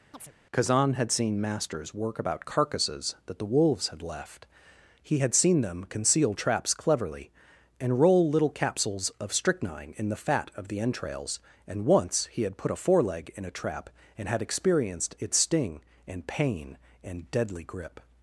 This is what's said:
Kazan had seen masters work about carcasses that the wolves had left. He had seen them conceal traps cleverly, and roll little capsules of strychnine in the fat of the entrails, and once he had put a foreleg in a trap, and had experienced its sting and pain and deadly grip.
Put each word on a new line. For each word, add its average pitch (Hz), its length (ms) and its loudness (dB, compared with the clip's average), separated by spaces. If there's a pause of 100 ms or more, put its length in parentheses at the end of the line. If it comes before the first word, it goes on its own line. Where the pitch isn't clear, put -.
(500)
Kazan 131 420 4
had 127 200 -2
seen 107 300 0
masters 104 520 -6
work 110 240 -4
about 82 280 -4
carcasses - 680 -2 (100)
that 92 120 -10
the 107 140 -4
wolves 143 380 2
had 80 120 -12
left. 80 440 -12 (580)
He 151 160 0
had 131 160 2
seen 175 280 6
them 90 240 -4
conceal 110 500 2
traps - 400 0
cleverly, 87 560 0 (480)
and 123 200 2
roll 175 300 8
little 151 220 4
capsules 101 580 -2 (100)
of 104 140 -6
strychnine 80 640 -2
in 104 120 -2
the 104 60 0
fat - 400 -2
of 98 120 -10
the 101 120 -4
entrails, 78 600 -4 (260)
and 104 220 -4
once 131 400 4
he - 160 -4
had 95 140 -4
put 113 140 -4
a 90 60 -2
foreleg 101 600 2
in 95 100 -8
a 87 60 -10
trap, 78 380 -8 (280)
and 107 100 -6
had 107 140 -2
experienced 110 760 -2
its - 200 -4
sting 104 420 0 (260)
and 92 220 -10
pain 87 500 -2 (240)
and 87 300 -10
deadly 98 320 -2
grip. - 380 -12 (220)